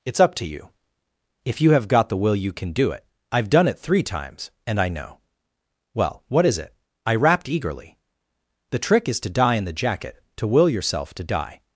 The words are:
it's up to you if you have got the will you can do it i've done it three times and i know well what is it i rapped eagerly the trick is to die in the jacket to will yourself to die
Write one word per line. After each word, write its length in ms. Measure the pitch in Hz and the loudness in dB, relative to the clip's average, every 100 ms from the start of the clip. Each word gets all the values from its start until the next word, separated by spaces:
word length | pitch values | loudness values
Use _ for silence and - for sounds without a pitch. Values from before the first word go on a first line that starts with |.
it's 160 | - - | -6 4
up 140 | 180 | 4
to 100 | - 82 | 4 -10
you 220 | 73 - _ _ _ _ _ _ _ | -10 -16 _ _ _ _ _ _ _
if 160 | - - | -8 2
you 100 | 156 | 4
have 160 | 143 101 | 4 4
got 220 | 120 110 | 2 2
the 80 | 95 | 0
will 180 | 104 | 0
you 160 | 104 95 | 0 -4
can 200 | - 90 | -6 -6
do 200 | 80 123 | -2 -2
it 140 | 71 _ _ _ | -2 _ _ _
i've 200 | 123 104 | -4 4
done 160 | 151 175 | 4 4
it 100 | - | -2
three 240 | - 190 | -2 0
times 480 | - 82 69 - - _ | 0 -8 -10 -16 -20 _
and 160 | - 104 | -6 -2
i 80 | 92 | -2
know 300 | 80 60 - _ _ _ _ _ _ _ | -4 -10 -18 _ _ _ _ _ _ _
well 300 | 117 87 - _ | -2 -2 -2 _
what 160 | 139 | 2
is 140 | 175 98 | 2 0
it 160 | 76 _ _ _ | -8 _ _ _
i 80 | 110 | -4
rapped 340 | 113 151 175 - | 2 2 2 -2
eagerly 520 | 160 87 67 71 _ _ _ _ _ _ _ _ | -6 -6 -8 -16 _ _ _ _ _ _ _ _
the 80 | 131 | -6
trick 280 | - 226 233 | 2 0 2
is 120 | 117 | -6
to 180 | 98 107 | -4 0
die 200 | 123 113 | 2 2
in 80 | |
the 140 | 92 80 | -4 -4
jacket 440 | 123 95 - - _ - | -4 -4 -10 -16 _ -8
to 100 | 110 | 2
will 220 | 127 175 | 4 4
yourself 440 | 110 - 82 71 | 2 -4 -6 -8
to 100 | - | -12
die 380 | 85 92 62 - _ | -6 -4 -6 -14 _